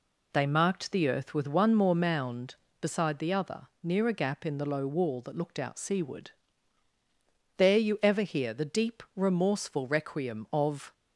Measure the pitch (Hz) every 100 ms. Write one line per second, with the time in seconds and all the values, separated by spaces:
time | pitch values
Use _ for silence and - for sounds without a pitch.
0 | _ _ _ 147 143 151 170 185 - 196
1 | 147 127 - 151 139 156 220 220 196 170
2 | 175 160 127 120 127 - _ _ 165 -
3 | 160 143 160 190 180 - - _ 170 185
4 | 233 214 135 143 165 143 143 139 139 151
5 | 175 127 123 156 170 - 123 - - 196
6 | 147 - - _ _ _ _ _ _ _
7 | _ _ _ _ _ - 190 208 214 208
8 | 208 208 196 160 120 113 147 214 226 -
9 | - - 190 175 190 208 - 143 127 151
10 | - 156 127 110 110 156 147 143 - _
11 | _